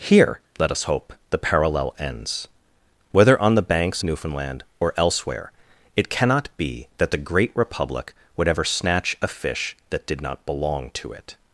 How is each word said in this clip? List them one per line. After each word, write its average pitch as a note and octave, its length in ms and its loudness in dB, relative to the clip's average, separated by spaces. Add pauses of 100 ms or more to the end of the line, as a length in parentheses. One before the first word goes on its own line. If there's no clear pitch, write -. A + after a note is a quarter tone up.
Here, - 380 6 (160)
let D#2 140 0
us - 140 -4
hope, - 280 -4 (160)
the - 80 0
parallel D2+ 600 0
ends. B1 480 -8 (640)
Whether A2 280 8
on G#2+ 140 4
the A2 80 4
banks F2 420 -2
Newfoundland C#2+ 580 -6 (180)
or E2+ 160 0
elsewhere, - 560 -2 (440)
it G#2 140 0
cannot C3 380 0 (100)
be B1+ 280 -6 (120)
that E2+ 120 0
the - 80 -2
great E2+ 380 0
republic C2 580 -4 (220)
would E2+ 120 2
ever E2 160 2
snatch - 560 -2
a - 60 0
fish - 500 -6 (140)
that - 160 -6
did C#2+ 160 -4
not C2+ 240 -8
belong C#2+ 480 -4
to - 180 -10
it. - 260 -18 (160)